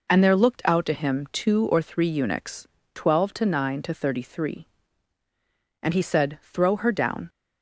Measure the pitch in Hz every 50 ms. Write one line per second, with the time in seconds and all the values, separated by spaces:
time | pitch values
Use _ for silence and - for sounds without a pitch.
0 | _ - 180 185 190 190 190 190 220 254 - - - 175 170 170 170 - 151 -
1 | 156 139 131 135 143 - - - - 214 208 214 220 - - 165 156 - - -
2 | 170 170 156 147 131 104 82 - _ - - - - _ _ _ _ _ _ -
3 | - 170 151 165 190 202 - - 226 202 170 143 135 135 135 139 - - 165 -
4 | - 139 131 127 123 - - - 160 143 - - 165 _ _ _ _ _ _ _
5 | _ _ _ _ _ _ _ _ _ _ _ _ _ _ _ _ - 156 165 185
6 | 175 - - 160 143 143 147 - _ _ - - 180 185 208 202 214 240 202 165
7 | 127 113 50 - 170 170 _ _ _ _ _ _